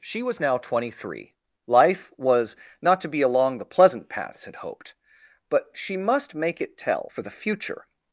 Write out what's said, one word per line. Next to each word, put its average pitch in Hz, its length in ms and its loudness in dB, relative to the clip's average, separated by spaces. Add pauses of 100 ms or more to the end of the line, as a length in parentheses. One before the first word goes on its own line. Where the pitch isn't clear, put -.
She 226 220 -10
was 247 160 -6
now 135 180 0
twenty 120 320 -2
three. 73 460 -12 (320)
Life 135 500 4
was 123 380 2 (260)
not 180 200 4
to 170 60 -6
be 151 140 -2
along 131 380 2
the 101 60 -10
pleasant 147 440 4
paths - 360 -10
had - 120 -18
hoped, - 380 -14 (540)
but - 240 0
she - 220 -6
must 226 400 -2
make 165 240 -4
it - 180 -8
tell - 320 -2
for - 120 -10
the 104 80 -12
future. - 560 -8 (280)